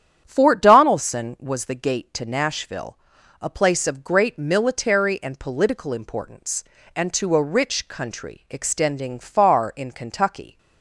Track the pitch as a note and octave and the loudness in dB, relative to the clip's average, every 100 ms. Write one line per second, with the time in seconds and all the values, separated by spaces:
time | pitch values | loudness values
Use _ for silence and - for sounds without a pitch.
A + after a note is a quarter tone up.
0 | _ _ _ - C#4 A3+ G#3 A#3 D4+ F3+ | _ _ _ 4 4 6 8 8 8 2
1 | - B2 A#2 B2 C3+ C3 - B2 C#3 B2 | -2 -6 -8 -10 -6 -6 -6 -4 -2 -4
2 | - - A#2 C3 D3+ - - F#2 - _ | -6 -12 -6 -4 -4 -4 -10 -10 -12 _
3 | _ _ _ _ - - F#3+ F3 D#3+ C3+ | _ _ _ _ -12 0 2 2 -2 -6
4 | - F#3 A3+ - D3 G3 A#3+ B3+ A#3 G3+ | 0 2 2 -2 -2 0 0 -2 0 0
5 | G3 G3 C3+ C3 C#3 B2+ G#3+ - D3+ A#2 | 0 -4 -8 -10 -8 -2 0 -2 -6 -8
6 | G#2+ A2+ - A2+ - - _ _ - - | -6 -10 -10 -14 -10 -10 _ _ -12 -6
7 | F3 - F#3+ D#3+ D3 G#3 C#4 - - - | -4 -4 0 0 2 0 0 -4 -8 -8
8 | A#2+ - C#2+ - _ C#3 - - D3+ C#3 | -8 -8 -14 -16 _ -10 -6 -2 -2 -2
9 | C3 B2 - - G3+ C#3 A2 - B2+ - | -8 -10 -4 4 4 4 2 -8 -12 -10
10 | A#2 - F#3+ - A#1 _ _ _ | -14 -2 -2 -2 -20 _ _ _